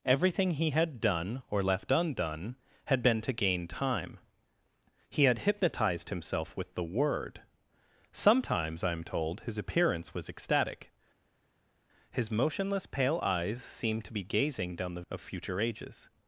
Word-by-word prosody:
Everything 185 +8 +4
he 160 0 +1
had 155 -3 +1
done 105 +4 0
or 100 -1 +2
left 95 +5 0
undone 115 - 0 0.3
had 130 -3 +2
been 115 -3 +5
to 130 +4 -1
gain 95 -7 +1
time. 130 +6 -2 0.9
He 145 - +5
had 125 -3 +5
hypnotized 160 - +1
himself 90 -5 -3
with - - -6
the 90 - -2
word. 120 - -1 0.7
Sometimes, 85 - +3
I 90 -2 +2
am 80 0 -5
told, 85 +4 -3
his 110 -3 -4
appearance 105 - +1
was - - -5
ecstatic, - - -1 1.2
his 120 -4 0
motionless 195 - 0
pale 140 +4 +1
eyes 95 +6 0
seemed 110 -1 -2
to - - -12
be 105 - -2
gazing 95 - 0
down 90 -1 -4
the 90 - -7
of - - -7
future 95 +2 -5
ages. 115 -1 -4
115 Hz, 145 wpm, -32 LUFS, 90-140 Hz, 1.2 s, been